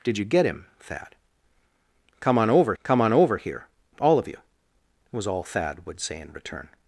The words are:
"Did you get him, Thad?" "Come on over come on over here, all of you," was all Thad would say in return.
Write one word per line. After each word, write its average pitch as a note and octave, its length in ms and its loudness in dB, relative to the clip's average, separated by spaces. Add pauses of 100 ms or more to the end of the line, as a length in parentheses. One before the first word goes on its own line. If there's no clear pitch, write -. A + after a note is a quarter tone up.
"Did A2 140 -2
you G2+ 80 -4
get D#3+ 220 2
him, D2+ 180 -6 (140)
Thad?" - 360 -14 (1040)
"Come B2+ 180 2
on A2 100 2
over C3 240 4 (120)
come B2+ 180 2
on A2 100 4
over C3 240 4
here, C#2+ 320 -10 (320)
all D3+ 180 4
of - 120 -4
you," - 80 -14 (720)
was G#2 160 -6
all F#2 160 -4
Thad E2+ 420 -6
would D#2 140 -14
say - 180 -10
in D2+ 140 -16
return. D#2 380 -14 (180)